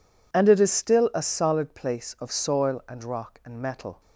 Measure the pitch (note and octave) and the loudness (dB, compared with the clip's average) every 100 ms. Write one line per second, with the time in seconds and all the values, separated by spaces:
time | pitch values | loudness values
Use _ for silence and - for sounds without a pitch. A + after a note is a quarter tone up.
0 | _ _ _ F3+ G3+ G3+ G3 - - A#3 | _ _ _ 4 6 6 4 2 2 2
1 | A#3 - - - D#3+ D#3 D3 - C3+ A#2+ | 2 -2 -4 0 0 0 -4 -6 -6 -6
2 | - - B2 - - C#3+ C3+ B2+ - B2 | -8 -14 -8 -6 -2 0 0 -4 -12 -14
3 | A#2 A#2+ A2 _ - A#2 C3 B2+ G#2 F2+ | -8 -10 -10 _ -16 -10 -8 -8 -14 -14
4 | _ | _